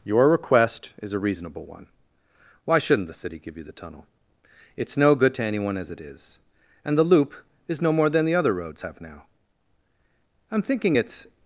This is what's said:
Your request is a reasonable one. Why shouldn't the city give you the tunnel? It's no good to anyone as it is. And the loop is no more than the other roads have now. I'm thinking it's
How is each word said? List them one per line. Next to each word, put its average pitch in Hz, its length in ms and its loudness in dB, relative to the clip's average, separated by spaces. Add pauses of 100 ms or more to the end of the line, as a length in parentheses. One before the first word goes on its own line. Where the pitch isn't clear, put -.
Your 117 260 4
request 127 720 2
is 101 120 -8
a 101 60 -2
reasonable 85 460 -4
one. 78 200 -18 (800)
Why 160 140 4
shouldn't 110 280 2
the 82 60 -12
city 85 260 -10
give 80 180 -14
you 82 60 -12
the 73 80 -16
tunnel? 76 360 -16 (680)
It's - 220 -6
no 147 160 6
good 131 220 4
to 123 80 -4
anyone 104 340 -2
as 87 140 -8
it 82 100 -12
is. - 380 -16 (440)
And 147 140 0
the 160 60 4
loop 160 300 4 (340)
is 160 140 -6
no 165 100 2
more 156 180 2
than 160 160 2
the 160 100 0
other 156 180 2
roads 82 280 -8
have 80 220 -12
now. 78 240 -18 (1300)
I'm 214 120 -2
thinking 208 340 0
it's - 320 0 (180)